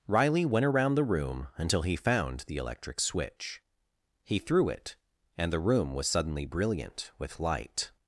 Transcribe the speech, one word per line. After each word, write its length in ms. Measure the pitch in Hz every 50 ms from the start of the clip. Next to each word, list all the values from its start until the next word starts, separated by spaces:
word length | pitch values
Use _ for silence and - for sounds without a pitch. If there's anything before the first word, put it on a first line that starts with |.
| _
Riley 380 | - 98 110 135 147 151 175 175
went 200 | 147 110 110 135
around 300 | 143 135 135 131 139 139
the 80 | 147 147
room 440 | 120 92 78 71 65 65 65 67 - _
until 260 | - 82 85 - 87 76
he 120 | 92 90
found 460 | 80 - 117 123 117 78 64 64 64 -
the 100 | - 76
electric 420 | 69 62 60 58 - - - - -
switch; 600 | - - - 90 69 - _ _ - - - - _ _ _ _ _ _ _ _ _ _ _ _ _
he 160 | - 110 98
threw 300 | - - 156 185 156 87
it, 260 | 62 - _ - - _ _ _ _ _ _ _ _
and 160 | - 85 85 82
the 60 | 82
room 340 | 82 107 131 123 82 69 67
was 140 | 67 69
suddenly 380 | - - 87 80 80 76 73
brilliant 680 | 71 65 78 82 101 113 220 78 58 - - - - - _ -
with 200 | 73 71 - -
light. 520 | 80 82 80 - - - _ - - - _ _ _